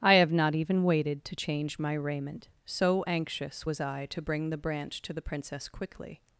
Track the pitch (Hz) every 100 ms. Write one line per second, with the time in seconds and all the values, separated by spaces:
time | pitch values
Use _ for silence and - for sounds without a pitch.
0 | 202 190 165 170 156 156 160 190 180 160
1 | 147 143 - - - 147 147 - 147 151
2 | 143 143 139 226 - _ - - 185 185
3 | 180 170 160 - 135 - 156 156 139 139
4 | 139 - 156 151 156 156 160 147 143 -
5 | - 160 - 147 - 143 - - 190 -
6 | - - _